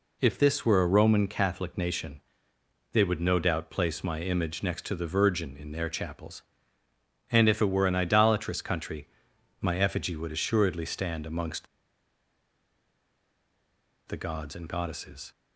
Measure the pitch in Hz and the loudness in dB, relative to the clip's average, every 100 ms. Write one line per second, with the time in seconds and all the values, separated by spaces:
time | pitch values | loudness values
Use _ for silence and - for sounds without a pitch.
0 | _ _ 120 - 143 - 117 98 90 101 | _ _ 0 4 2 2 2 4 6 6
1 | 110 107 101 - 95 90 87 - 87 - | 6 4 2 0 -2 0 -6 -4 -4 -4
2 | 76 71 _ _ _ _ _ _ _ 113 | -8 -12 _ _ _ _ _ _ _ 2
3 | 92 82 87 90 85 80 - - 87 - | 2 2 2 2 2 0 -4 -2 -2 -2
4 | 90 80 90 90 80 - 95 80 - 87 | -4 -4 -2 -2 -2 -2 -4 -4 -8 -6
5 | 85 95 101 85 76 69 73 80 82 - | -2 2 2 2 -8 -10 -10 -6 -4 -4
6 | 82 73 - - _ _ _ _ _ _ | -8 -10 -14 -16 _ _ _ _ _ _
7 | _ _ _ 117 110 101 101 95 95 92 | _ _ _ 4 4 4 2 2 2 2
8 | 90 107 110 107 - - - 87 - 78 | 2 4 4 2 -2 -8 -4 -6 -4 -10
9 | - _ _ _ _ _ 98 87 98 98 | -12 _ _ _ _ _ -2 2 0 0
10 | 80 80 80 78 - 110 98 85 82 - | -6 -6 -6 -6 -2 2 2 0 -6 -4
11 | 90 82 78 85 82 - _ _ _ _ | -4 -4 -6 -4 -4 -6 _ _ _ _
12 | _ _ _ _ _ _ _ _ _ _ | _ _ _ _ _ _ _ _ _ _
13 | _ _ _ _ _ _ _ _ _ _ | _ _ _ _ _ _ _ _ _ _
14 | - 87 87 80 76 87 80 87 85 - | -10 -6 -4 -6 -6 -10 -6 -4 -4 -6
15 | - 71 - _ _ | -12 -14 -16 _ _